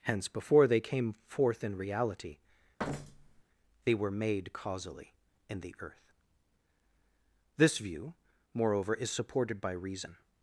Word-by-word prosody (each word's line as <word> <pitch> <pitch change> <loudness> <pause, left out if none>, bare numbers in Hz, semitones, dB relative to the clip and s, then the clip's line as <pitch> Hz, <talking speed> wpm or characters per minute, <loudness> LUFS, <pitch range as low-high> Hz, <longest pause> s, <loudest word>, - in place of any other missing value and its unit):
Hence, 105 -5 -1
before 150 +7 +7
they 120 -4 +5
came 120 -2 -2
forth 115 +2 0
in 100 -4 -4
reality, 100 -5 -4 1.5
they 120 - +5
were 105 -2 -1
made 105 -2 -2
causally 95 -2 -9 0.3
in 105 -3 -7
the 90 0 -13
earth. - - -15 1.4
This 160 +1 +7
view, 110 - -9 0.4
moreover, 110 -2 +1
is 115 -1 -3
supported 120 -3 -2
by 95 - -3
reason. 95 +1 -8
110 Hz, 120 wpm, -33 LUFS, 95-120 Hz, 1.5 s, before